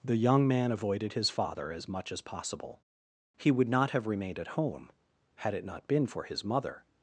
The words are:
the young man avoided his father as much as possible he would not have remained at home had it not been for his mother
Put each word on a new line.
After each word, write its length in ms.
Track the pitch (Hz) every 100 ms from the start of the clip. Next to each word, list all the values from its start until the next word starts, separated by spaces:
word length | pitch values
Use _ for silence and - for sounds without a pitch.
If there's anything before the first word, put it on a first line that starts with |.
the 140 | 131 117
young 300 | 120 135 135
man 240 | 127 123
avoided 420 | 110 101 101 107
his 160 | 117 107
father 420 | - 90 78 73
as 160 | 82 92
much 240 | 92 -
as 100 | 90
possible 600 | - 95 - - - - _ _ _ _ _ _
he 140 | 151
would 160 | 127 117
not 240 | 127 139
have 160 | 131 110
remained 320 | 101 95 87
at 160 | 82
home 360 | - 151 69 64 _ _ _ _ -
had 160 | 110
it 120 | 98
not 240 | 95 90 -
been 180 | 147 131
for 160 | -
his 220 | - -
mother 400 | 101 123 73 65 _ _